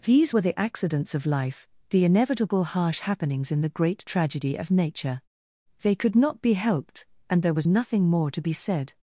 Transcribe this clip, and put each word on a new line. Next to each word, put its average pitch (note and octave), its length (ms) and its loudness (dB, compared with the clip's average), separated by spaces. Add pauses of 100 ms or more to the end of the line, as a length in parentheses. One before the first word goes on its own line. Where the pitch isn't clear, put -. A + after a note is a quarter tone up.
These C#4+ 300 4
were A3 120 2
the F3 140 -2
accidents D#3 560 -2
of C#3+ 140 -4
life, C3+ 400 -2 (240)
the F3+ 140 4
inevitable G3+ 580 2
harsh E3+ 380 -2
happenings C#3 500 -4
in D3 120 0
the D#3 120 -4
great E3+ 320 -2
tragedy D3 480 -2
of - 160 -8
Nature. D3+ 520 -2 (600)
They G3+ 140 2
could A3 180 -2
not C#4 260 2
be A#3 120 2
helped, G3 520 -2 (240)
and F3+ 140 2
there E3+ 120 0
was D3+ 120 0
nothing G3+ 400 0
more E3+ 280 2
to D#3+ 100 -8
be D#3+ 100 -4
said. D#3 400 -4 (220)